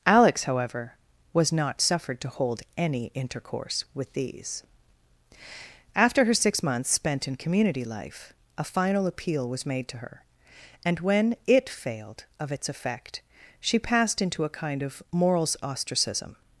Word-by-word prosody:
Alex, 220 Hz, +3 st, +8 dB
however, 125 Hz, -2 st, -3 dB, 0.4 s
was 165 Hz, -3 st, +4 dB
not 150 Hz, -5 st, 0 dB
suffered 160 Hz, -8 st, +2 dB
to -, -, -5 dB
hold 125 Hz, -3 st, -3 dB, 0.2 s
any 140 Hz, -9 st, -2 dB
intercourse 130 Hz, -2 st, -5 dB
with -, -, -7 dB
these. -, -, -6 dB, 1.3 s
After 245 Hz, +5 st, +6 dB
her 235 Hz, -, +4 dB
six 210 Hz, -2 st, +4 dB
months 125 Hz, 0 st, -1 dB
spent 150 Hz, -1 st, +2 dB
in 135 Hz, -, -4 dB
Community 170 Hz, -, +1 dB
life 110 Hz, -4 st, -11 dB, 0.2 s
a 155 Hz, -, -3 dB
final 190 Hz, +3 st, +1 dB
appeal 160 Hz, -7 st, -3 dB
was 130 Hz, +1 st, -5 dB
made 130 Hz, -3 st, -4 dB
to 125 Hz, -, -9 dB
her, 120 Hz, 0 st, -15 dB, 0.6 s
and 175 Hz, -1 st, +1 dB
when 205 Hz, +6 st, +3 dB
it 260 Hz, +2 st, +6 dB
failed 110 Hz, -3 st, -9 dB
of 150 Hz, -1 st, -6 dB
its 140 Hz, -1 st, -4 dB
effect -, -, -7 dB, 0.4 s
she 230 Hz, -, +2 dB
passed 230 Hz, -1 st, +2 dB
into 175 Hz, -4 st, -1 dB
a 155 Hz, -, -2 dB
kind 150 Hz, -2 st, -5 dB
of 140 Hz, -1 st, -7 dB
morals 175 Hz, -2 st, +3 dB
ostracism. 135 Hz, -1 st, -1 dB
155 Hz, 150 wpm, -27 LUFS, 130-185 Hz, 1.3 s, Alex